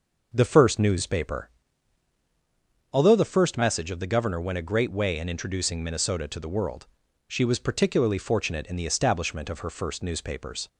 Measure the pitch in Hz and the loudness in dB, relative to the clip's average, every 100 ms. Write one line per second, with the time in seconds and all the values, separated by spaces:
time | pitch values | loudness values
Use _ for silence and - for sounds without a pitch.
0 | _ _ _ 113 120 165 120 - 104 90 | _ _ _ 0 6 8 8 4 2 2
1 | - 85 76 69 - _ _ _ _ _ | -2 -4 -4 -8 -10 _ _ _ _ _
2 | _ _ _ _ _ _ _ _ _ 135 | _ _ _ _ _ _ _ _ _ 4
3 | 170 220 156 185 180 - 117 - 82 87 | 6 6 4 2 2 2 0 0 -6 -6
4 | 92 117 117 85 90 90 82 107 127 101 | 0 0 0 -2 -2 -4 0 0 0 0
5 | 101 78 87 85 - 92 - 85 82 82 | 0 0 -4 -6 -4 -4 -4 -4 -6 -4
6 | - 90 73 87 80 101 85 60 - _ | -4 -4 -6 -8 -6 -4 -4 -8 -18 _
7 | _ _ _ - 120 120 - - 196 165 | _ _ _ -2 0 0 -2 0 0 2
8 | 117 95 - 110 - 80 - 90 80 - | 0 0 0 -2 -2 -6 -6 -6 -4 0
9 | 135 87 82 82 73 - 85 - 82 - | 0 0 -4 -6 -8 -8 -10 -6 -8 -6
10 | 90 80 - 69 67 58 - | -6 -6 -8 -10 -10 -12 -12